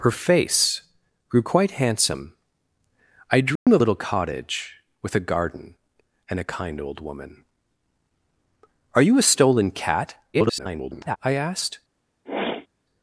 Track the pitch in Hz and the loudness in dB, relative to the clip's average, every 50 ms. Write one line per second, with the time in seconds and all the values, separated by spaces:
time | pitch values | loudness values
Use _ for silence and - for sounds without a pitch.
0 | - 123 113 - - - 180 165 - - - - - - - - _ _ _ _ | 2 2 0 2 2 2 2 2 2 0 0 0 0 0 -2 -6 _ _ _ _
1 | _ _ _ _ _ _ - 120 113 - - 175 196 190 - - 135 120 110 - | _ _ _ _ _ _ 0 0 2 4 2 2 2 0 -2 -2 -2 -2 2 0
2 | - - 82 67 71 78 _ _ _ _ _ _ _ _ _ _ _ _ _ _ | 0 -2 -2 -6 -10 -16 _ _ _ _ _ _ _ _ _ _ _ _ _ _
3 | _ _ _ _ - _ - 131 135 131 143 - _ 254 226 160 117 110 101 - | _ _ _ _ -4 _ 2 2 2 0 -4 0 _ 4 6 6 4 2 2 -2
4 | - - - 98 87 78 69 65 64 - - - - - - _ _ _ _ _ | -4 -4 -2 -2 -2 -2 -6 -8 -8 -8 -10 -10 -10 -14 -20 _ _ _ _ _
5 | - 98 - 104 87 - 82 85 87 82 - - - 80 - _ _ _ _ _ | -10 -2 -2 -2 -2 0 -2 0 0 -2 -6 -10 -18 -18 -20 _ _ _ _ _
6 | _ _ _ _ _ - 98 90 85 - - - 95 85 76 73 73 69 71 71 | _ _ _ _ _ -8 -6 -6 -6 -8 -8 -8 -8 -8 -6 -8 -8 -10 -10 -10
7 | 76 78 71 71 69 - - _ _ _ _ _ _ _ _ _ _ _ _ _ | -12 -12 -12 -12 -14 -16 -18 _ _ _ _ _ _ _ _ _ _ _ _ _
8 | _ _ _ _ _ _ _ _ _ _ _ _ _ _ _ _ _ _ _ 120 | _ _ _ _ _ _ _ _ _ _ _ _ _ _ _ _ _ _ _ 4
9 | 139 190 247 277 - - - - 143 131 127 120 101 92 - - - 92 78 87 | 6 6 6 4 4 2 4 4 4 6 6 4 2 0 -2 -4 -4 -2 -2 -2
10 | 135 - - _ _ _ - 127 113 - - - - 95 87 76 65 65 - - | -2 -6 -12 _ _ _ 0 0 0 0 -2 -4 -8 -8 -8 -8 -8 -10 -10 -10
11 | - 160 113 - - 131 139 139 147 170 185 - - - - - _ _ _ _ | -8 -8 -8 -4 -2 -2 -2 0 -2 -4 -6 -6 -6 -8 -8 -12 _ _ _ _
12 | _ _ _ _ _ - - - - - - - - _ _ _ _ _ _ _ | _ _ _ _ _ -10 -6 -6 -4 -4 -6 -8 -12 _ _ _ _ _ _ _